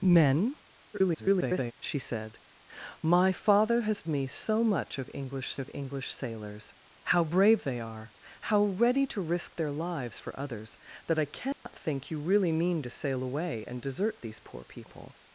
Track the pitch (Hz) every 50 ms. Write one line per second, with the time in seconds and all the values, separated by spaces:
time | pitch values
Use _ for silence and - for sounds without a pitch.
0 | - 185 175 170 156 139 135 151 202 254 302 - - - - - - - - -
1 | 190 185 165 - 110 190 196 185 147 120 180 175 123 120 - - - - - 139
2 | - - 127 110 107 113 110 - - - - - - - - - - - - -
3 | - 160 175 175 185 190 180 - - - 202 202 214 208 233 240 220 208 208 -
4 | - 165 151 139 135 135 - - - - 214 220 233 226 196 143 110 - - -
5 | 127 - - 143 139 127 139 135 131 - - - 131 - - 143 139 131 139 135
6 | 127 - - - 139 117 113 110 107 104 104 107 - - - - - - - -
7 | - - - 175 170 151 160 185 196 214 226 - - 143 123 120 113 113 110 110
8 | 110 - - - - - - - - - 214 202 208 208 185 185 233 240 247 277
9 | 277 262 - 214 175 156 170 175 - - - - 160 147 143 147 165 180 175 147
10 | 127 120 - - - - - - 143 135 117 104 110 - - - - - - -
11 | - - 131 147 151 - - - - 262 285 - - - - - - 165 143 135
12 | - - 160 151 147 165 196 208 196 170 160 160 170 180 175 160 135 120 - -
13 | - 139 135 127 131 127 127 147 175 170 127 113 107 - 127 123 117 139 131 156
14 | 196 226 - - - 110 110 - - - - 120 123 - - 120 117 - - 90
15 | 95 - - - - -